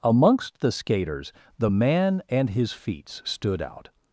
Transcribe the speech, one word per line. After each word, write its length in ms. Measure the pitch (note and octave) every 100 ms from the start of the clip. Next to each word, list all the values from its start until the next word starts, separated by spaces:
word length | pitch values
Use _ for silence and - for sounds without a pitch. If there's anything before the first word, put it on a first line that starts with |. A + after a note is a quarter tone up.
Amongst 560 | A#2+ A#2 E3+ C4 - _
the 100 | C3
skaters 600 | - - G#2 E2+ C#2+ C#2+ _ _ -
the 120 | A2
man 540 | G2 B2 E3+ F#3+ F#3+ -
and 220 | B2+ C3
his 220 | G2 A#2
feats 480 | - - D#2 - -
stood 360 | - - G#2+ F#2
out. 280 | C#2 - - _ _